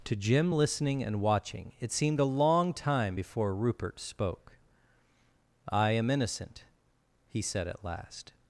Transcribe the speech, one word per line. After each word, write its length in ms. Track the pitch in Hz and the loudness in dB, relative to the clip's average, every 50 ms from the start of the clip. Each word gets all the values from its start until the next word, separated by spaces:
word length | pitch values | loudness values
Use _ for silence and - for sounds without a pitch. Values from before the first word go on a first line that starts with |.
| - | -4
To 100 | - 117 | -4 -6
Jim 360 | 101 98 107 120 143 165 180 | -2 2 2 4 4 4 2
listening 540 | 165 151 151 147 - - 151 139 139 135 120 | 4 2 2 2 2 -2 0 0 0 -2 -2
and 160 | 107 107 104 | -2 -2 0
watching 520 | 101 107 107 101 - - - 104 - - - _ | 2 2 2 2 0 -4 -12 -12 -12 -14 -10 _
it 120 | 120 113 | -8 -6
seemed 280 | - - 151 151 151 143 | -2 0 0 2 2 2
a 40 | 139 | 2
long 500 | 139 135 139 147 156 165 170 175 180 - | 2 2 4 4 4 4 4 2 2 -2
time 420 | - - 147 143 131 110 98 90 | -2 -2 0 2 2 0 0 -2
before 400 | 98 92 - - 117 107 101 95 | -4 -6 -4 -2 -2 0 0 0
Rupert 440 | 98 113 120 110 - 104 95 - - | 0 0 0 0 0 -6 -8 -8 -10
spoke. 580 | - - - - 104 90 - - _ - - _ _ _ _ _ _ _ _ _ _ _ _ _ _ _ _ _ _ _ _ _ _ - | -14 -14 -4 -2 -2 -2 -2 -6 _ -20 -20 _ _ _ _ _ _ _ _ _ _ _ _ _ _ _ _ _ _ _ _ _ _ -2
"I 200 | 104 104 107 107 | 0 2 4 4
am 180 | 110 113 113 120 | 2 2 2 2
innocent," 560 | 135 143 123 - - - 90 - - - - _ _ _ _ _ _ _ _ _ _ _ _ _ | 2 0 0 -2 -4 -8 -12 -14 -16 -20 -20 _ _ _ _ _ _ _ _ _ _ _ _ _
he 100 | - 113 | -6 -6
said 260 | 98 - - 101 85 | -4 -2 -4 -4 -4
at 160 | 87 - - | -4 -6 -8
last. 500 | - 90 82 87 - - - - - - _ _ _ | -8 -8 -8 -8 -10 -14 -18 -18 -18 -20 _ _ _